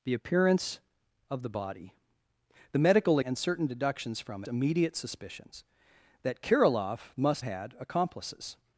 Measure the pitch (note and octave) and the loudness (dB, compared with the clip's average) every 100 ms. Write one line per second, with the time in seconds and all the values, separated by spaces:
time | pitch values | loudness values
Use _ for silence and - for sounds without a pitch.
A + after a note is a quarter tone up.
0 | - A#2+ - F3 F#3 F#3 - - _ _ | -4 -4 0 4 4 4 0 -12 _ _
1 | _ _ _ C3 A#2+ G#2 G2 G2 E2 _ | _ _ _ -8 -6 -6 -6 -10 -16 _
2 | _ _ _ _ _ _ - C#3+ E3 G#3 | _ _ _ _ _ _ -2 4 6 6
3 | F#3 D3+ B2+ B2+ - E3+ D3+ B2 C#3 C#3 | 6 4 2 -4 -4 -2 -4 -2 -4 -4
4 | A#2+ A2 - G2+ G2 A#2+ C#3 E3 E3 - | -8 -8 -8 -10 -6 -2 0 2 0 -2
5 | - - G2 - - - _ _ _ _ | -12 -12 -14 -16 -18 -20 _ _ _ _
6 | _ _ C3 B2 - B3+ G3+ A#2 G2 A2+ | _ _ -6 -6 2 6 6 4 -2 -8
7 | - - C#3+ C#3 B2+ F#2 G#2+ - C3 F3 | -10 0 0 0 -4 -8 -10 -12 -6 -2
8 | F3+ - - - - - _ | -2 -4 -14 -14 -16 -16 _